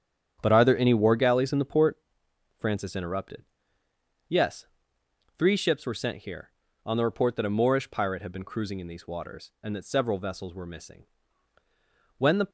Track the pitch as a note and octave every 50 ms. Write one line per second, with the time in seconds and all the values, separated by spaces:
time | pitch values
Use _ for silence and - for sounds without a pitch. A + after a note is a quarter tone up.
0 | _ _ _ _ _ _ _ _ - G#2+ G#2+ A2+ A#2+ B2+ B2 - B2+ B2 A#2+ G#2+
1 | G#2 A2 A#2 A#2 C3 B2 B2 B2+ C3 C3 D3 C#3 C3 - - D#3 D#3 D3+ - _
2 | _ _ _ _ _ _ _ _ _ _ _ _ - A2 G#2 G2 - F#2 - F#2+
3 | F2+ E2+ F#2 F#2+ F#2 - - - _ _ _ _ _ _ _ _ _ _ _ _
4 | _ _ _ _ _ _ D#3+ F3 C3+ - - - - _ _ _ _ _ _ _
5 | _ _ _ _ _ _ _ - D#3+ F#3+ G#3 F#3+ - F3+ D3+ - - B2+ A2 -
6 | - A#2+ - F#2 - G2+ F2 - - _ _ _ _ _ _ _ _ G#2 A2+ A#2
7 | A#2 A2+ - - B2+ B2 A#2 - G#2 G2+ G#2 G#2+ A#2 B2+ C3+ C3+ - - - -
8 | G#2 G2 F#2+ F2 G2+ F#2 F2+ F#2+ F#2 - - A#2 G#2+ G2 G2+ F#2+ F2 E2+ E2+ F2
9 | - - E2+ E2+ D#2 - - - - - _ _ - G#2+ G#2 G2 F2+ - - C3+
10 | B2+ A#2 G#2 F#2 G2 G2 F2+ - G2 F2+ F2 F#2 F2 F2 E2+ D#2+ - - - -
11 | A2 _ _ _ _ _ _ _ _ _ _ _ _ _ _ _ _ _ _ _
12 | _ _ _ _ B2+ C#3+ F3 G3+ G3+ -